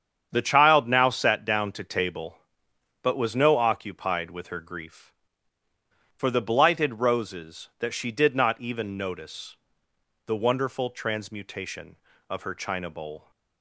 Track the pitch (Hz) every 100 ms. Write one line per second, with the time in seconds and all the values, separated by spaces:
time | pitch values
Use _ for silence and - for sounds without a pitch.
0 | _ _ _ 123 - 139 151 156 117 127
1 | 127 117 123 107 107 107 104 95 95 95
2 | 90 85 82 - _ _ _ _ _ _
3 | 127 131 113 113 147 139 117 107 101 90
4 | 92 87 85 87 - 87 82 87 80 -
5 | _ _ _ _ _ _ _ _ _ _
6 | _ _ 131 123 107 120 160 165 147 110
7 | 123 120 101 92 80 - - _ 117 -
8 | 123 113 147 127 120 - 120 117 104 98
9 | 95 85 80 - - - _ _ _ _
10 | _ _ - 110 117 127 131 - 123 -
11 | 113 110 101 104 98 - 92 - 80 82
12 | _ _ _ 95 95 92 - 92 87 80
13 | 78 78 _ _ _ _